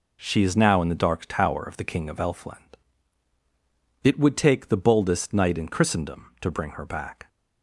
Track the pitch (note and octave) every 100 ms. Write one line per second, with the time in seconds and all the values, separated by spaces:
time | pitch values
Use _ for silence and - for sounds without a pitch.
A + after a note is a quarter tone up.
0 | _ _ - A2+ F#2+ G2 G#2+ F#2+ E2+ E2
1 | F2 D#2+ - - F2+ C#2+ - - - F#2
2 | D#2 D#2 F2 - - - _ - _ _
3 | _ _ _ _ _ _ _ _ _ _
4 | C3+ C#3+ D3 C#3 D#3 C3 - G#2 A#2 A2
5 | F#2 F2 - G2+ F2+ D#2+ D#2+ - E3+ F2
6 | D2 C2+ - _ F#2+ D2+ D2+ - D2+ D#2+
7 | C#2 - - _ _ _